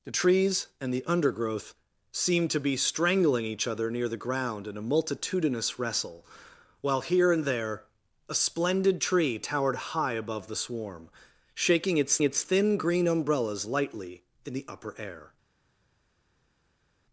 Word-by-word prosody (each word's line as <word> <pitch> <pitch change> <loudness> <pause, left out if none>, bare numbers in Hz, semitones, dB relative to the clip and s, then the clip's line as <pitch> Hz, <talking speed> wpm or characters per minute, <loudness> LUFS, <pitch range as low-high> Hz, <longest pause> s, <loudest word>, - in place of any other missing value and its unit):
The - - -12
trees 185 +1 +3
and 130 -2 -4
the 125 0 -2
undergrowth 120 -11 -1 0.4
seemed 170 -2 +2
to 155 - +2
be 140 -1 0
strangling 155 -3 +3
each 110 +1 -2
other 115 0 -2
near 120 0 -2
the 115 - -5
ground 120 -3 -4
in 105 - -9
a 105 - -8
multitudinous 150 0 -1
wrestle; 110 -8 -3 0.6
while 135 -2 0
here 180 +2 +4
and 160 -3 +1
there 115 -6 -2 0.4
a - - -8
splendid 185 +2 +2
tree 160 -11 +2
towered 135 +2 -1
high 155 -4 -2
above 110 -2 -6
the 110 - -8
swarm, 100 -10 -6 0.4
shaking 175 0 +3
its 145 -1 +4
its 140 -1 +3
thin 205 +2 +3
green 175 -1 +1
umbrellas 145 -11 0
lightly 100 -11 -4 0.2
in - - -9
the 135 +1 -6
upper 105 -2 -12
air. 90 -8 -12
135 Hz, 145 wpm, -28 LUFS, 110-170 Hz, 0.6 s, here